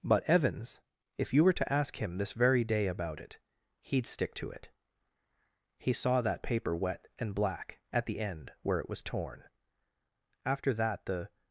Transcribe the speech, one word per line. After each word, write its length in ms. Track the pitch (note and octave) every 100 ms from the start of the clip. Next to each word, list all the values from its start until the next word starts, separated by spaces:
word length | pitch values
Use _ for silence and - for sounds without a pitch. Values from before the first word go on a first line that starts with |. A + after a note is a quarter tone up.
But 200 | A2+ G#2+ -
Evans, 520 | F3 C#3 B2 A#2 - _ _ _ -
if 160 | -
you 100 | C#3
were 100 | F3+
to 200 | E3+ -
ask 280 | C#3+ C#3+ -
him 160 | G#2 F2+
this 160 | G2+
very 300 | A2+ B2 B2+
day 240 | A2 G#2+ G2
about 320 | F2 E2 D2+
it, 180 | E2 - _ _ _ _
he'd 240 | - -
stick 280 | A#2+ - F#2
to 160 | - -
it 180 | - - _ _ _ _ _ _ _ _ _ _ _
he 140 | -
saw 280 | A#2+ B2+ B2+
that 240 | A2+ F2
paper 320 | - A#2 -
wet 320 | E2+ F2+ F#2+ - -
and 140 | A2
black 460 | G2+ G2+ F#2 - - _
at 120 | A#2+
the 140 | A#2 G2+
end 320 | G#2+ D#2+ C2+ -
where 160 | - F2+
it 100 | -
was 140 | G2
torn." 400 | - A2 D#2 C#2+ - _ _ _ _ _ _ _ _ _
After 300 | B2+ C3+ C#3+
that 320 | A2 A2+ G2+
the 240 | - F2+ G2 _ _